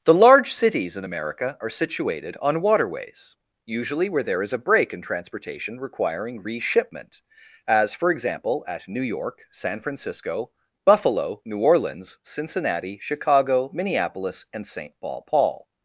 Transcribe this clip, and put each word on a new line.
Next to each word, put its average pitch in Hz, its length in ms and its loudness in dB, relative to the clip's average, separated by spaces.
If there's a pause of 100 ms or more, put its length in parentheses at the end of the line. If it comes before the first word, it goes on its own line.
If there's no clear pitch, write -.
The 160 120 8
large 247 360 8
cities 98 460 0
in 95 80 -6
America 90 560 -6
are 113 140 -6
situated 90 640 -4
on 156 220 0
waterways, 123 720 -2 (320)
usually 120 420 -2
where 160 140 -2
there 101 220 -2
is 104 100 -4
a 123 40 -4
break 175 360 2
in 90 80 -10
transportation 95 800 -8
requiring 107 640 -4
reshipment, 107 800 -4 (440)
as, 107 300 2
for 175 160 0
example, 117 560 -4
at 85 220 -8
New 120 140 -4
York, 101 480 -6
San 98 280 -6
Francisco, 117 720 -6 (320)
Buffalo, 101 600 4
New 104 140 -6
Orleans, 104 640 2
Cincinnati, 101 760 -4
Chicago, 139 760 2
Minneapolis, 95 760 -4
and 107 160 -8
Saint - 320 -12
Paul 69 220 -8
Paul. 104 440 0 (180)